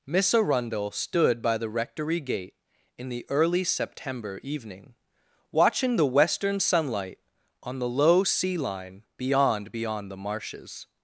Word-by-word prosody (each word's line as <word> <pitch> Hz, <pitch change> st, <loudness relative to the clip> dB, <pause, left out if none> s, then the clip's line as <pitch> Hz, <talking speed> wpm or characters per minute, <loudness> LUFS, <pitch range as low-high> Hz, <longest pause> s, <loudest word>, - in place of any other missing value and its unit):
Miss 190 Hz, -, +2 dB
Arundel 120 Hz, -, +1 dB
stood 125 Hz, -, +1 dB
by 115 Hz, -1 st, +1 dB
the 110 Hz, 0 st, -5 dB
Rectory 150 Hz, +9 st, -2 dB
gate 125 Hz, -, -5 dB, 0.4 s
in 125 Hz, +1 st, -8 dB
the 120 Hz, -1 st, -6 dB
early 165 Hz, +5 st, +2 dB
September 120 Hz, -, -3 dB
evening, 120 Hz, -5 st, -9 dB, 0.6 s
watching 255 Hz, -2 st, +3 dB
the 155 Hz, -7 st, +4 dB
western 170 Hz, +9 st, +3 dB
sunlight 130 Hz, -, 0 dB, 0.4 s
on 125 Hz, +1 st, -7 dB
the 125 Hz, -1 st, -2 dB
low 155 Hz, +9 st, +5 dB
sea 185 Hz, -1 st, +1 dB
line 95 Hz, -, -6 dB
beyond 130 Hz, -5 st, +1 dB
beyond 110 Hz, -3 st, -5 dB
the 95 Hz, -, -10 dB
marshes. 105 Hz, +2 st, -8 dB
125 Hz, 135 wpm, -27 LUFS, 110-160 Hz, 0.6 s, low